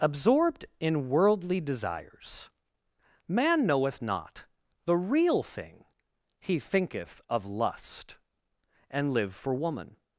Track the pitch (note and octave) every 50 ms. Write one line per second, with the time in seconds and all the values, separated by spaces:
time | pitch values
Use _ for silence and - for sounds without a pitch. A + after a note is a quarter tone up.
0 | D#3 D3+ C#3+ C#3+ C#3 G#3+ C4 D4+ E4 E4+ - - - - _ _ D#3+ D#3+ D#3+ D3+
1 | C3+ B2+ C3 D#3+ F#3+ G#3 G#3+ F#3+ E3+ F3+ F3+ F#3 D#3 C#3+ C3+ A#2 G#2 F#2 E2+ D#2+
2 | D2+ - - _ - - - - - - _ _ _ _ _ _ _ _ _ _
3 | _ _ _ _ _ - E3+ A#3 C4+ D#4+ E4+ D#4+ C4 F3+ C#3+ C3+ C3+ C3+ C3+ -
4 | A#2+ A2 G2 F2 D#2 - _ - - _ _ _ _ _ _ _ _ E3+ F3 F3
5 | F3+ G3 C4 D#4 E4+ F4 D4 E3+ A#2 - - G#2 E2 D#2+ E2 F2 F#2 _ _ _
6 | _ _ _ _ _ _ _ _ - - F#3 C#3+ - - - G3 F#3 - - G2+
7 | F2 - - - _ - A#2 A2+ F#2+ G2+ G2+ G#2+ A2+ G2+ - - - - - -
8 | - - - _ _ _ _ _ _ _ _ _ _ _ _ _ _ _ - C#3+
9 | C#3+ C#3+ C3 A#2 G#2 F#2+ F#2+ - - C3+ C3 C3 D#3 E3+ D#3 G#2+ D#2+ D#2 G#2 _
10 | _ _ _